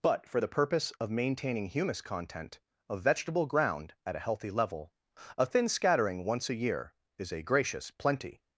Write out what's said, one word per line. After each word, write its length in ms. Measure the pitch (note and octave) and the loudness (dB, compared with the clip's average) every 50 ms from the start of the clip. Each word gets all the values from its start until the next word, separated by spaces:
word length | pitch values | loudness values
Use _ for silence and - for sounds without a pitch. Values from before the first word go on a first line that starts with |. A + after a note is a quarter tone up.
| - | 4
But 240 | E3 G#2+ F2 - | 2 2 2 -2
for 140 | - - B2 | -2 0 0
the 80 | A2+ | 0
purpose 440 | - - - C#3+ C#3 E3+ D#3+ - - - _ | 2 2 2 2 4 2 0 0 -2 -4 _
of 80 | A#2 G#2+ | -4 -2
maintaining 560 | A2 A#2 B2 C3 C3+ - - C3+ A#2+ A2 G2+ | 0 0 0 0 0 -2 -2 -2 -2 -2 -4
humus 360 | F2+ F2+ C#3 F#3 F3 A2 - | -2 -2 -2 -2 -2 -4 -6
content 600 | - - G#2 F2 F2 - - E2+ D#2+ - - - _ _ _ _ _ | -6 -6 -6 -6 -6 -6 -8 -10 -10 -10 -14 -20 _ _ _ _ _
of 140 | - G#2+ F#2+ | -8 -8 2
vegetable 460 | F#2 C3+ D#3+ - - - D#3+ F3 D#3+ | 4 4 4 4 0 -2 0 0 0
ground 480 | C3+ - D3 D3+ A2+ D#2+ D2 D#2 E2 - _ _ | 2 2 2 2 2 0 -4 -8 -12 -16 _ _
at 100 | F#2+ E2+ | -6 -6
a 100 | D2+ - | -4 -2
healthy 240 | A#2 A2 - - G#2 | -2 -4 -2 -4 -2
level, 440 | F#2+ A2+ A2+ G2+ F2+ D#2 D2+ - _ _ _ _ _ - - - - | 0 0 0 0 -2 -10 -10 -12 _ _ _ _ _ -20 -20 -12 0
a 80 | - C3 | 0 0
thin 220 | - - B3 A#3+ | 4 4 2 2
scattering 560 | A3+ - - - F#3 E3+ C3 A2 G2+ F2+ F2+ F2+ | 2 0 2 4 4 6 6 4 2 0 -2 -2
once 260 | G2 A#2 B2 - - | -2 -2 -2 -2 -4
a 60 | C3 | -4
year 380 | A2+ A#2+ A#2+ F2 C2+ A#1+ - _ _ _ _ _ | 0 0 0 0 -2 -4 -8 _ _ _ _ _
is 160 | - G2 F2+ F2 | -10 -8 -6 -6
a 100 | D#2+ D#2+ | -6 0
gracious 480 | - B2+ C#3+ B2+ - - - - - | 2 2 2 2 2 -6 -8 -10 -12
plenty. 500 | _ - - C#3+ C#3 C3+ - C3+ - _ _ _ _ | _ 0 0 0 0 0 -6 -12 -12 _ _ _ _